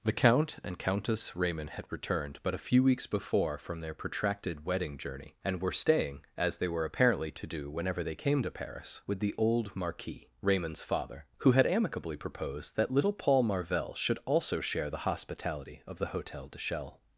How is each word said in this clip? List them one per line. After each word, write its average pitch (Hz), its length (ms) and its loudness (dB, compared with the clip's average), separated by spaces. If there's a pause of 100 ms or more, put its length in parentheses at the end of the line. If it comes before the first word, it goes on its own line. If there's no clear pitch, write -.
The 110 80 4
Count 127 520 6
and 90 160 -4
Countess - 560 0
Raymond 82 340 0
had - 200 -8
returned 78 520 -4
but 92 140 -2
a - 120 -10
few 127 160 6
weeks 131 220 4
before 95 520 0
from 82 240 -8
their 80 120 -6
protracted 87 720 -4
wedding 87 320 0
journey, 67 460 -10
and 95 180 0
were 92 120 0
staying 76 500 2 (140)
as 87 220 0
they 90 100 0
were 82 160 0
apparently 80 480 2
to - 120 -8
do 76 240 -4
whenever 87 320 -2
they 80 140 -2
came 143 280 2
to 78 80 -2
Paris - 560 -8
with 101 120 0
the 101 180 0
old 113 380 2
Marquis, - 540 -6 (120)
Raymond's 90 420 0
father, 78 420 -4 (140)
who 135 120 6
had 131 160 6
amicably 160 480 0
proposed 73 640 -6
that 110 160 2
little 143 180 4
Paul 139 320 4
Marvell 90 500 0
should - 320 -2
also 135 360 2
share 76 280 -2
the 76 140 -6
hospitality 76 840 -4
of 90 140 -10
the 98 80 0
Hotel 76 400 -6
de - 120 -14
Chelles. - 400 -4 (180)